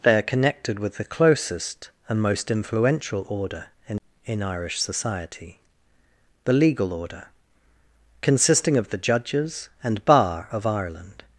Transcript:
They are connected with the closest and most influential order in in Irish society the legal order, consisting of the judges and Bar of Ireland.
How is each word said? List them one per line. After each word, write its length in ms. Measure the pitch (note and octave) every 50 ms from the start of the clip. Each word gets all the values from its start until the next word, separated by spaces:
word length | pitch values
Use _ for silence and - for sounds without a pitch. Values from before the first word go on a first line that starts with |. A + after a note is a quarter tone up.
| -
They 140 | B2 A2
are 60 | G#2+ -
connected 560 | - - B2+ C3 C#3+ - - - - G#2+ G2
with 180 | G#2 G2+ -
the 60 | - A2
closest 880 | - - - E3 E3 D3 - - - F2+ E2 - - - _ - - _ _ _ -
and 100 | A2+ G#2+
most 300 | G#2+ G2+ G2+ - - -
influential 760 | A#2 A2 G2+ - - A2 A2+ C3 D3+ D3+ - - A2 G2 F#2+ -
order 360 | G#2 G2+ G2 F#2 - D#2+ - - _ _ _
in 120 | - G#2+ G#2 _ _ _ _ _
in 160 | - A2+ G#2
Irish 400 | G2+ F#2+ F#2 F2 F2 E2 - -
society 800 | - - F#2 - - A#2 G#2 F2+ E2+ - - - E2 F2+ - _ _ _ _ _ _ _ _ _ _ _ _ _ _ _ _ _ _
the 100 | - B2+
legal 380 | C#3 D#3 D#3+ C#3 - G2+ F#2
order, 340 | F2+ E2 E2+ E2+ - E2 - - _ _ _ _ _ _ _ _ _ _ _ _ _ _ _ _ _ _
consisting 560 | - D3+ C#3 B2+ - - D#3+ - - E3+ D3
of 120 | B2 G#2 -
the 80 | -
judges 720 | F#2+ - - A#2 A#2+ A#2+ - - C#3+ D3+ D#3+ - - - - _ _ -
and 200 | A#2+ A2 - _
Bar 440 | - D3+ C3+ G#2 F2+ E2+ E2 F2 -
of 140 | - G#2+ G2
Ireland. 580 | A2+ G#2+ G#2 F#2+ E2+ E2 D#2+ F2 F#2+ - - - _ _